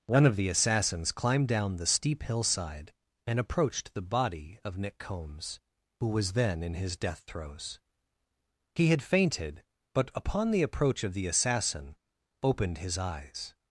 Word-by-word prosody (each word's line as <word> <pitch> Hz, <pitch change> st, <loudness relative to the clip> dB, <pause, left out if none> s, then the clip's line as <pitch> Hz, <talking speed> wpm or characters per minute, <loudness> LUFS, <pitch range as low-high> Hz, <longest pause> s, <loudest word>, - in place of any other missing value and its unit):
One 135 Hz, +5 st, +7 dB
of 135 Hz, -7 st, +6 dB
the 100 Hz, -1 st, 0 dB
assassins 90 Hz, -2 st, +3 dB
climbed 130 Hz, +8 st, +2 dB
down 105 Hz, -5 st, 0 dB
the 85 Hz, -1 st, -7 dB
steep 145 Hz, -, +3 dB
hillside 90 Hz, -, -1 dB, 0.4 s
and 115 Hz, +1 st, 0 dB
approached 145 Hz, -, -1 dB
the 100 Hz, -, -6 dB
body 90 Hz, -3 st, -3 dB
of 100 Hz, -3 st, -8 dB
Nick 100 Hz, +1 st, -6 dB
Combs, 80 Hz, -4 st, -9 dB, 0.4 s
who 120 Hz, -, -1 dB
was 110 Hz, -4 st, 0 dB
then 100 Hz, -9 st, +1 dB
in 85 Hz, 0 st, -5 dB
his 90 Hz, 0 st, -5 dB
death -, -, -5 dB
throes. 75 Hz, -1 st, -10 dB, 0.9 s
He 170 Hz, -1 st, +4 dB
had 160 Hz, -4 st, +4 dB
fainted, 100 Hz, -, +1 dB, 0.3 s
but 130 Hz, -1 st, +1 dB
upon 215 Hz, +3 st, -1 dB
the 195 Hz, -6 st, +3 dB
approach 140 Hz, -4 st, +1 dB
of 105 Hz, -4 st, -3 dB
the 95 Hz, -1 st, -4 dB
assassin, 85 Hz, -, +1 dB, 0.5 s
opened 105 Hz, -, 0 dB
his 95 Hz, 0 st, -3 dB
eyes. 80 Hz, -7 st, -7 dB
100 Hz, 160 wpm, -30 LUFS, 85-125 Hz, 0.9 s, One